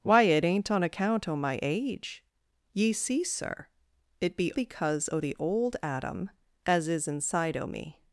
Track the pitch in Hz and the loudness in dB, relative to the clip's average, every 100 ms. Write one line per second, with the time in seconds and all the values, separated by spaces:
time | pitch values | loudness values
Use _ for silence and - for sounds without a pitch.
0 | 185 226 214 151 170 196 196 202 175 - | 8 6 8 6 4 0 2 0 0 0
1 | 196 226 - 147 139 135 139 175 269 - | 0 0 0 -2 -2 -2 -2 0 -2 -6
2 | - - _ _ _ _ _ 196 220 214 | -10 -14 _ _ _ _ _ 0 2 2
3 | - 262 349 - - - - _ _ _ | -2 -2 -2 -4 -6 -8 -12 _ _ _
4 | _ _ 175 180 175 - 240 - 156 151 | _ _ -4 0 -2 -2 -6 -2 0 0
5 | - 160 147 139 156 214 247 - 151 131 | -2 -2 -2 -2 -2 0 0 -2 -4 -4
6 | - - 196 _ _ _ - 175 160 165 | -4 -6 -8 _ _ _ 0 2 2 -2
7 | 156 147 - 175 165 156 - 107 156 - | -2 -4 -2 -2 -2 -4 -6 -8 -10 -16
8 | _ | _